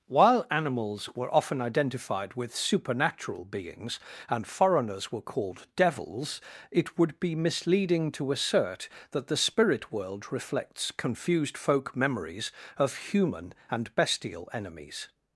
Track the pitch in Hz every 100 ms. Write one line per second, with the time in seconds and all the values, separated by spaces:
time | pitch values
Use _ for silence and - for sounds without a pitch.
0 | _ 135 202 247 - 156 156 123 107 104
1 | - - 123 151 - 143 120 120 139 120
2 | - 98 98 123 120 - - 190 - 123
3 | 160 - - 92 92 101 85 - 113 -
4 | - - - 120 - - 190 170 113 98
5 | - 113 - - 98 87 - - 180 127
6 | 76 101 151 - - - - - 160 -
7 | 165 - 180 160 165 - 170 196 185 170
8 | 156 - 139 135 - 196 95 92 - -
9 | - 147 123 151 - - 220 123 - 107
10 | 95 101 - 131 - 131 - - - -
11 | 135 110 - 170 143 - - 139 135 127
12 | 135 117 80 92 - - - - 139 -
13 | - 202 175 82 87 - - 117 113 -
14 | 165 - 110 85 90 120 98 82 73 -
15 | - _ _